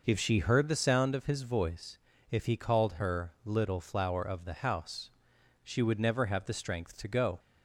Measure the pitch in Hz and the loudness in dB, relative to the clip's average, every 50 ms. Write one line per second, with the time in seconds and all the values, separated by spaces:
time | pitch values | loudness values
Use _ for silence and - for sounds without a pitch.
0 | _ - 107 95 - - 113 101 80 85 120 135 147 151 160 - - 143 127 127 | _ 2 0 2 2 2 2 4 4 4 4 4 4 2 0 0 2 4 4 4
1 | 131 135 131 135 - - 147 139 131 120 123 113 87 82 85 - - - - _ | 4 2 0 -2 -2 -4 -4 -4 -4 -2 0 2 2 0 -2 -6 -12 -16 -18 _
2 | _ _ _ _ _ _ - 113 - - 117 - - - 117 110 110 104 92 - | _ _ _ _ _ _ -2 -2 2 0 -2 0 2 2 4 4 4 2 0 -2
3 | 104 92 87 87 85 82 - _ _ 107 107 110 110 98 95 90 - - - 101 | -2 -2 0 -2 -4 -6 -12 _ _ 0 0 0 2 2 -2 -4 -4 -4 -2 -2
4 | 95 92 90 90 87 98 95 87 87 87 82 - - 127 104 82 78 - - - | 0 0 0 -2 -2 -4 -6 -6 -8 -10 -10 -4 -2 -2 -2 -2 -6 -10 -12 -12
5 | - - _ _ _ _ _ _ _ _ _ _ _ - - 131 120 113 113 104 | -14 -16 _ _ _ _ _ _ _ _ _ _ _ -6 -2 0 2 2 2 2
6 | 110 113 110 127 127 98 101 95 - - 107 - - - 95 85 85 - - - | 2 0 2 2 0 0 0 -2 -2 -4 -6 -6 -4 -4 -6 -6 -6 -10 -12 -12
7 | - 101 107 123 127 101 87 - _ _ _ _ | -10 -2 0 0 0 0 -2 -6 _ _ _ _